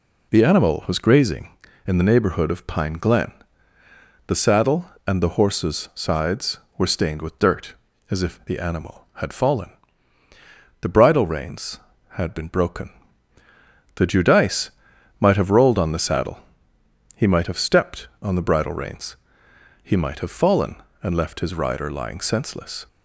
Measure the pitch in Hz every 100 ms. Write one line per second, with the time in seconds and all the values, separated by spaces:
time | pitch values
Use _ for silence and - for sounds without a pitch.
0 | _ _ _ 110 117 190 92 78 - 90
1 | 110 139 120 62 - _ - _ - 90
2 | 92 120 101 87 80 90 - - 78 82
3 | 113 117 67 - _ _ _ _ _ -
4 | _ _ - 92 - 104 113 160 175 _
5 | - 95 85 - 101 - 85 76 - -
6 | - 80 80 104 - - _ - 90 -
7 | 80 78 80 _ 98 - - - _ _
8 | _ 95 87 - - 92 87 82 - -
9 | _ - 73 - 131 135 90 _ _ _
10 | _ _ _ - - - _ _ - 104
11 | 127 147 90 76 65 - - - _ _
12 | _ - 85 - 80 92 87 - 71 _
13 | _ _ _ _ _ _ _ _ _ -
14 | 87 98 85 196 110 - - _ _ _
15 | _ _ 101 98 95 107 131 104 80 80
16 | - 69 - - _ _ _ _ _ _
17 | _ _ 104 87 85 90 - 180 - -
18 | - _ 104 90 87 80 78 78 - -
19 | - - _ _ _ _ _ _ - 95
20 | 73 71 90 - 180 185 65 - _ _
21 | 101 85 80 - 85 85 67 62 73 71
22 | 57 65 - 113 - - - - - _